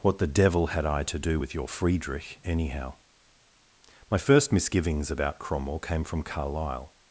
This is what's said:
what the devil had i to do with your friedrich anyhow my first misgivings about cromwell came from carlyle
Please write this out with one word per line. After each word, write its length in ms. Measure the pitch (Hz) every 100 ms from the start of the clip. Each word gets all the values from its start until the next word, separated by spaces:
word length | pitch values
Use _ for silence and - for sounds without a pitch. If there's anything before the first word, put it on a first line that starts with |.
what 160 | 101 95
the 100 | 85
devil 400 | 71 95 87 82
had 180 | 82
i 180 | 76 73
to 160 | 73 76
do 200 | 78 80
with 160 | 69
your 140 | 80
friedrich 720 | 62 - 90 90 71 69 - -
anyhow 500 | 95 80 80 69 65 - _ _ _ _ _ _ _ _ _ - -
my 80 | 98
first 360 | - 143 -
misgivings 580 | 98 - 95 82 76 71
about 280 | 71 71 -
cromwell 400 | - 73 69 78
came 260 | - 82
from 180 | 78 80
carlyle 720 | - 78 71 76 78 64 64 _ _